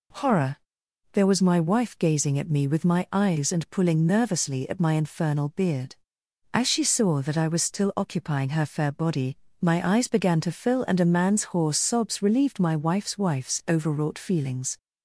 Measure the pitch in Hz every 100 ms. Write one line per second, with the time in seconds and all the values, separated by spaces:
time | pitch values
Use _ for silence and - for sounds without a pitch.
0 | _ - 277 196 135 143 _ _ _ _
1 | _ 202 196 185 185 175 160 220 233 -
2 | 165 151 147 139 160 147 139 156 175 175
3 | 180 196 202 160 143 170 - - 180 160
4 | 165 208 240 165 - 131 131 - 160 156
5 | 151 - 160 147 147 - 185 139 127 -
6 | _ _ _ _ _ 214 247 - 277 -
7 | 202 143 139 156 160 165 - - 196 196
8 | 196 175 - 139 135 156 151 - 143 143
9 | 165 156 127 - - _ 175 170 180 220
10 | 247 214 185 165 165 - 247 254 - 185
11 | 170 175 185 208 - 180 156 151 - 233
12 | 220 - 202 240 277 - 170 156 160 190
13 | - - 190 139 - - - 165 156 147
14 | 151 - - 175 135 127 131 - _ _